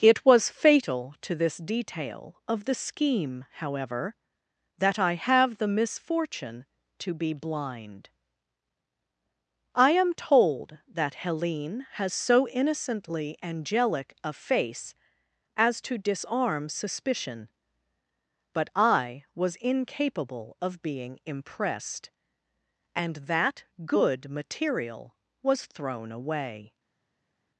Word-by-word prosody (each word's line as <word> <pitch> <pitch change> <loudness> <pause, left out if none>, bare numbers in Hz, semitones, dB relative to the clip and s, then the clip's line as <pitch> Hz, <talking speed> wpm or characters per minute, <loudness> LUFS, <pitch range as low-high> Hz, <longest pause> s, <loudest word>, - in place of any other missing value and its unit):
It 225 +4 +8
was 245 -4 +9
fatal 145 - +5
to 175 - -3
this 165 -1 0
detail 220 +8 -6
of 225 -2 -2
the 265 - +2
scheme, 190 - -1
however, 140 - -4 0.6
that 195 +1 +4
I 180 -4 +3
have 255 +5 +4
the 215 - +1
misfortune 210 - -2 0.3
to 180 - -4
be 160 -1 -2
blind. 135 -10 -7 1.7
I 255 +3 +8
am 355 0 +4
told 155 - +4
that 155 -4 -2
Helene 170 - -3
has 190 -3 -2
so 250 +2 +5
innocently 230 - -2
angelic 165 - -1
a 155 - -4
face 120 -3 -2 0.6
as 230 +1 +4
to 250 -3 -4
disarm 205 - -1
suspicion, 145 - -4 1.0
but - - -1
I 125 +2 +3
was 180 -1 -1
incapable 240 - -3
of 180 -2 -4
being 130 -5 -7
impressed 140 -3 -5 0.9
and 170 -2 -2
that 165 - 0 0.2
good 135 -1 +2
material 150 - -4 0.3
was 270 -1 +2
thrown 130 -7 -7
away. 120 -4 -6
170 Hz, 100 wpm, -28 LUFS, -, 1.7 s, was